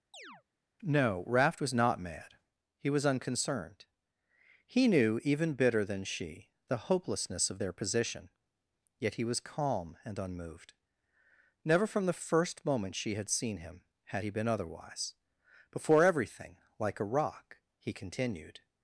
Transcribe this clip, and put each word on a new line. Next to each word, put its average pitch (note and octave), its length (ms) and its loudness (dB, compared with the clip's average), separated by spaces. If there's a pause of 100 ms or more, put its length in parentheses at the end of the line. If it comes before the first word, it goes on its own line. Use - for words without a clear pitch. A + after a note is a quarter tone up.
(840)
No, C3 440 2
Raft B2+ 340 4
was C3 140 -2
not A#2+ 260 4
mad. - 380 -12 (420)
He C#3+ 100 -2
was C#3+ 160 2
unconcerned. B2+ 800 -2 (800)
He B3+ 220 2
knew, A#2+ 380 6
even D3 300 2
bitter A2+ 300 4
than G2 200 -4
she, - 460 -10 (180)
the A#2 180 -4
hopelessness A#2 640 -2
of F#2+ 80 -8
their F#2+ 160 -2
position, G2+ 560 -4 (720)
yet G#2+ 160 -2
he A2+ 100 -4
was A#2 140 -2
calm G#2 680 -4
and G#2 140 -8
unmoved, F2 540 -8 (920)
never F3 220 4
from G3+ 180 -2
the F3+ 80 0
first - 520 -2
moment A2 300 -2
she G#2+ 200 -4
had G#2 140 -4
seen G#2+ 300 -4
him E2 260 -14 (200)
had G2+ 200 -4
he G#2 80 -2
been A2 180 -2
otherwise; F2 680 -6 (560)
before D#3 320 6
everything, A2+ 540 0 (220)
like G#2 200 -2
a A2 60 0
rock, A#2+ 540 -4 (200)
he G#2 140 -6
continued. F#2+ 680 -6 (220)